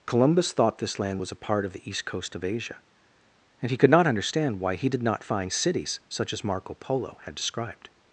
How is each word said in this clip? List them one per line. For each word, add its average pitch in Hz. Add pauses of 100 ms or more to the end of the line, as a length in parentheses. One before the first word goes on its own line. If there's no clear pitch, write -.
Columbus 151
thought 110
this -
land 98
was 92
a -
part 104
of 92
the 92
east -
coast -
of 87
Asia, 110 (840)
and 120
he 127
could 139
not 165
understand 117
why 92
he 127
did 127
not 110
find 95
cities -
such -
as 110
Marco 92
Polo -
had 76
described. - (220)